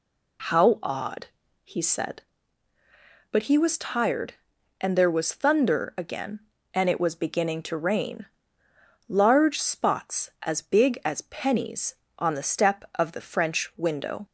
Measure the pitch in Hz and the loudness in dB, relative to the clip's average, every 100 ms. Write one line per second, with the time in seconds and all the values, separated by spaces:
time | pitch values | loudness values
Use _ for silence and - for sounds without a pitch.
0 | _ _ _ _ - 165 196 - - 135 | _ _ _ _ 0 6 6 4 -4 -6
1 | 123 - - _ _ _ _ - - - | -6 -10 -16 _ _ _ _ -6 -4 -4
2 | - - _ _ _ _ _ _ _ _ | -6 -10 _ _ _ _ _ _ _ _
3 | - _ _ 214 220 294 320 - - 240 | -20 _ _ -2 2 2 4 -2 -6 -2
4 | 226 123 - - _ _ _ _ 196 185 | 0 -2 -6 -12 _ _ _ _ 0 4
5 | 180 165 160 - 277 311 226 151 - - | 4 4 -2 0 2 4 2 0 -2 -8
6 | 170 - - 214 _ _ _ 185 185 - | -8 -8 -8 -10 _ _ _ -2 0 2
7 | 170 170 160 - 165 160 - 160 170 208 | 0 -2 -4 -2 -2 -4 -6 -4 -2 -2
8 | - - - _ _ _ _ _ _ _ | -2 -8 -16 _ _ _ _ _ _ _
9 | - 190 208 269 311 - - - 214 - | -4 4 6 6 4 0 -6 -2 0 0
10 | - - - _ - 156 - 196 269 240 | -6 -10 -10 _ -6 -6 2 4 4 0
11 | 156 147 - - 269 233 - - - - | -6 -6 -12 -4 0 0 -2 -8 -10 -12
12 | _ - 165 143 139 - 202 202 - - | _ -4 -4 -2 -6 2 2 0 -8 -2
13 | 165 165 - - 160 165 - - 165 147 | -2 -4 -6 -2 -2 -2 -6 -2 -2 -2
14 | 52 - 202 | -6 -8 -10